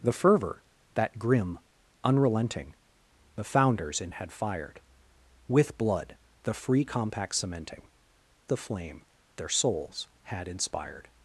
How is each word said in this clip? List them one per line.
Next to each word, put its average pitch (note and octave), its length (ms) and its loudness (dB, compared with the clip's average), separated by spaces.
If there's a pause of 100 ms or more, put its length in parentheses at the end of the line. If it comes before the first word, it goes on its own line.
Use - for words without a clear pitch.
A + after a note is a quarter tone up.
The A#2 100 4
fervor D3 520 2 (320)
that A2 240 0
grim, G#2+ 400 2 (460)
unrelenting, A#2 720 2 (600)
The G#2+ 80 -6
founders G#2+ 560 2
in F2 140 -8
had E2+ 220 -10
fired, F#2+ 480 -6 (680)
With D3 300 4
blood G2 380 0 (260)
the A2 120 -2
free C3+ 300 2
compact G#2+ 520 -4
cementing, E2+ 460 -8 (640)
The C3 120 -2
flame E2+ 440 -10 (360)
their D#2+ 120 -8
souls - 600 -2 (140)
had F2+ 260 -8
inspired. D2 580 -8 (160)